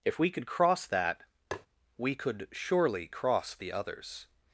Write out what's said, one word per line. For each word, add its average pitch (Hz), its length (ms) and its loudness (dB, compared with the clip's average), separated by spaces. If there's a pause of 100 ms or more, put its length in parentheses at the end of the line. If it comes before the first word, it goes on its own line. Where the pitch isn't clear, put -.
If - 140 2
we 170 140 4
could - 160 -6
cross 175 400 4
that, 87 360 0 (720)
we 131 180 -2
could 104 360 -4
surely 120 560 0
cross - 480 0
the 90 180 -8
others. - 540 -8 (260)